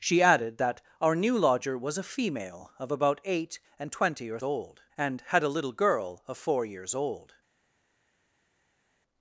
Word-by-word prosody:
She 175 0 +5
added 115 -10 +6
that 125 -2 -1 0.2
our 160 0 +4
new 225 +8 +2
lodger 130 - +3
was 140 +5 -4
a 190 - -8
female 95 - -5
of 130 +1 -8
about 145 0 +2
eight 170 -4 -3 0.2
and 145 +1 -9
twenty 145 - -1
or 115 - -6
old, 140 +2 -5
and 140 -4 -2
had 180 -3 +4
a 145 -2 +1
little 140 -5 -3
girl 90 - +1
of - - -9
four - - 0
years 95 -2 -5
old. 145 +2 -5
145 Hz, 165 wpm, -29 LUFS, 120-170 Hz, 0.2 s, added